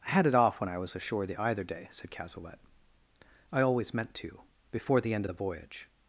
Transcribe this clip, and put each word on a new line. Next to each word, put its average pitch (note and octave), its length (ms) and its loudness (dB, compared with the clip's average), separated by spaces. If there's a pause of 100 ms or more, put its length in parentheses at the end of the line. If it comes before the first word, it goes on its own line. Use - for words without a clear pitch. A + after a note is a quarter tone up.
"I - 60 -6
had F3 180 6
it B2+ 80 6
off A#2 260 6
when F#2+ 80 0
I F2+ 80 -4
was F2+ 180 -6
ashore G2 320 -2
the F#2+ 100 -6
either G#2+ 260 0
day," F2 280 -8
said - 200 -12
Cazalet. E2+ 480 -12 (920)
"I C3+ 100 2
always B2 320 2
meant A2+ 220 -4
to, - 260 -10 (300)
before B2+ 280 2
the A2+ 140 0
end G#2 120 0
of G2 40 -2
the F2+ 60 -4
voyage." F2+ 560 -8 (200)